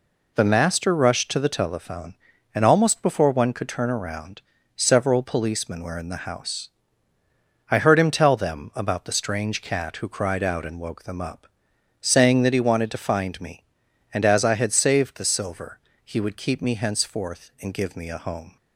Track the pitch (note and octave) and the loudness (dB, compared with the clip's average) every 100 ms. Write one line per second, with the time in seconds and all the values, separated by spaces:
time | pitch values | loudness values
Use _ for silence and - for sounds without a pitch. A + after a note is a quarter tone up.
0 | _ _ _ - G#2 G#2+ D#3+ - G3 E3+ | _ _ _ 0 2 4 2 0 -2 4
1 | B2 A#2+ - D3 C#3+ - F2 E2+ - F2 | 4 2 -2 -2 -2 -2 -4 -4 -8 -12
2 | E2 - _ _ _ G#2+ A2 D#3 A#2 - | -12 -18 _ _ _ 2 6 6 4 0
3 | F3+ - C#3+ C3 A#2+ A#2+ - - A#2+ A#2+ | -2 2 2 4 0 -2 -8 -4 -4 -4
4 | F2+ D#2+ D#2+ G2 _ _ _ - - B2+ | -6 -10 -12 -20 _ _ _ -4 2 4
5 | C3+ B2+ B2+ B2+ A2 G#2+ - E2+ E2+ E2+ | 4 0 0 -2 -2 -4 -8 -10 -8 -8
6 | E2+ F2+ - E2+ - - - _ _ _ | -8 -10 -10 -10 -10 -12 -12 _ _ _
7 | _ _ _ _ _ _ _ A2+ D#3+ D#3 | _ _ _ _ _ _ _ 4 6 6
8 | E3 - D3+ B2+ F2+ D2 E2 - G#2 F2+ | 4 4 4 4 -2 -6 -10 -6 -4 -4
9 | - - - G2+ G#2 G#2 - F#2 D#2+ - | -4 -6 -4 -4 -4 -6 -6 -6 -6 -8
10 | G#2+ - G2+ F#2+ F#2+ E2+ D#2+ E2+ E2+ D#2+ | -12 -4 -2 0 -2 -2 -6 -8 -10 -10
11 | - F2+ E2+ - _ _ _ _ _ _ | -12 -8 -8 -10 _ _ _ _ _ _
12 | - C3+ B2+ B2+ B2 B2+ A#2+ A2+ A2 - | 2 6 6 6 4 2 2 2 0 -4
13 | - G2+ F#2+ F2 E2+ D#2+ _ _ _ _ | -2 -2 -2 -8 -14 -14 _ _ _ _
14 | _ G#2+ G#2+ G#2 A2+ A2 A#2 - C#3+ C#3 | _ 0 4 4 4 2 0 2 4 2
15 | C3 - G2 - F#2+ E2 D2+ - _ _ | 0 -4 -4 -2 -6 -10 -14 -16 _ _
16 | - A#2 G#2 - - B2+ B2 A2 G#2 G#2 | -6 -4 -4 -4 -4 -2 -2 -2 -2 -2
17 | - A2+ F2+ E2+ - _ G2 F#2+ F#2+ - | -4 -6 -8 -10 -18 _ -8 -4 -6 -6
18 | E2 E2 - E2 D#2+ _ _ | -10 -8 -8 -10 -14 _ _